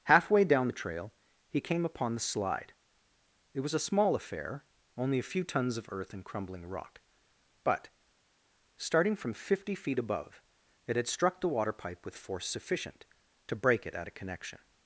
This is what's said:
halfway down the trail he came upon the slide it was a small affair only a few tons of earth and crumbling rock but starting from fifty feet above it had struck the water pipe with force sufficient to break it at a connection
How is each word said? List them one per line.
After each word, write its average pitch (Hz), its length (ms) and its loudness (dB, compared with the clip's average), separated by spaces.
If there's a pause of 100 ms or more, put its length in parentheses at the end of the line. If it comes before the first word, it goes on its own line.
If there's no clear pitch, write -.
halfway 185 380 8
down 135 260 6
the 120 60 0
trail 87 400 -6 (360)
he 147 120 0
came 170 240 0
upon 120 300 -2
the 113 60 -4
slide - 520 -2 (800)
it 139 80 -4
was 147 120 -4
a 156 60 2
small 196 360 2
affair 90 500 -6 (320)
only 131 200 0
a 123 140 -2
few 185 120 -2
tons 127 340 -2
of 110 140 -8
earth 95 220 -6
and 95 100 -10
crumbling 92 440 -8
rock - 340 -10 (640)
but - 260 0 (880)
starting 190 400 2
from 113 160 -4
fifty - 420 -2
feet 131 240 -2
above 104 420 -4 (460)
it 117 80 -2
had 120 140 0
struck - 320 2
the 175 100 2
water 107 220 0
pipe - 320 -10
with 95 100 -8
force - 320 -8
sufficient - 580 -6 (420)
to 113 100 -4
break 120 280 2
it 85 80 -8
at 85 140 -6
a - 40 -14
connection - 480 -10 (260)